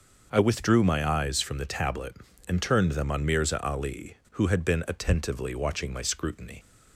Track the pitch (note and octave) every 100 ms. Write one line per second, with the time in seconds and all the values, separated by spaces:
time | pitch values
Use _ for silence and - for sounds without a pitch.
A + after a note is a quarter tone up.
0 | _ _ _ A2 G#2+ A#2 - A#2 F#2+ D2+
1 | D2+ D#2 C#2+ C2+ - C#2 C#2 - D2 C2
2 | C2 - - _ - F2+ - B2 F2+ D2
3 | C#2+ C#2+ D2 D#2+ D#2 - D2 C#2 C#2+ -
4 | - - _ - F#2+ F#2 E2 E2+ - -
5 | - E2+ - B1 C2 B1 D2 - C#2 B1+
6 | - - D#2 - - - _ _ _